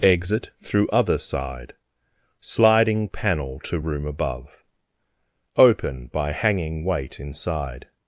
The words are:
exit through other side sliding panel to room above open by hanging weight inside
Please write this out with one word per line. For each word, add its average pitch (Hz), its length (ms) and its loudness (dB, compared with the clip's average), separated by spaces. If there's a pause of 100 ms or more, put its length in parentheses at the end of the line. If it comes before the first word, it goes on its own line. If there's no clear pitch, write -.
exit 95 460 2 (140)
through 104 260 0
other 98 280 2
side 65 560 -6 (680)
sliding 110 680 4
panel 73 560 -4
to - 160 -2
room 73 300 -2
above 71 560 -6 (920)
open 71 560 4
by 73 180 0
hanging 80 540 -2
weight 78 340 -2
inside 71 720 -4 (200)